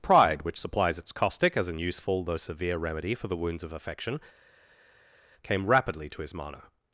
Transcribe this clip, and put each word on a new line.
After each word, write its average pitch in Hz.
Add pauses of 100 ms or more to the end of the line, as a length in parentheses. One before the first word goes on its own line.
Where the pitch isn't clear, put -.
Pride, 98
which -
supplies 87
its -
caustic -
as 95
an 85
useful, 90
though 85
severe, 87
remedy 82
for -
the 90
wounds 85
of 80
affection, 90 (1200)
came 98
rapidly 82
to -
his 73
mano. 73 (300)